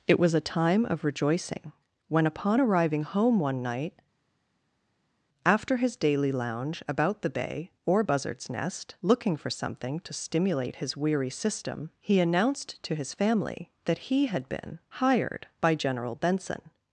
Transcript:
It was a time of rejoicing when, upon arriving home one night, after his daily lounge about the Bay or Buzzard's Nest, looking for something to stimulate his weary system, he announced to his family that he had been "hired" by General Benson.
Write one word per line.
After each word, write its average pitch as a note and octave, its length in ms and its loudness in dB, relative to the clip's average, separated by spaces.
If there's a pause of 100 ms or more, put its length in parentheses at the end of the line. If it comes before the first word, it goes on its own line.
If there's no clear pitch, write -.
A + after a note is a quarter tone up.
It - 120 6
was E3+ 140 6
a D#3 80 4
time F3 440 2
of E3 180 -2
rejoicing D3+ 680 -2 (360)
when, D#3 200 4
upon G3+ 340 0
arriving E3+ 440 2
home G#3+ 360 2
one C3+ 220 0
night, B2 320 -4 (1500)
after G#3+ 300 2
his A#3+ 200 0
daily C#3+ 360 2
lounge B2 560 -4
about D3+ 340 0
the D#3+ 80 -2
Bay C3+ 400 -6 (160)
or F#3+ 160 4
Buzzard's - 480 -2
Nest, B2+ 540 -6
looking F#3 340 2
for B2 140 -8
something C3 500 -6
to - 120 -16
stimulate D#3+ 640 -2
his - 200 -6
weary C#3+ 340 0
system, - 600 -6 (100)
he G3 200 2
announced F3+ 640 0
to D#3+ 100 -4
his D3 200 -6
family G3+ 560 -2 (140)
that - 220 -2
he C4+ 200 2
had D#3+ 220 -4
been - 300 -8 (100)
"hired" - 600 0 (120)
by E3 140 4
General B2 400 -2
Benson. - 560 -2 (220)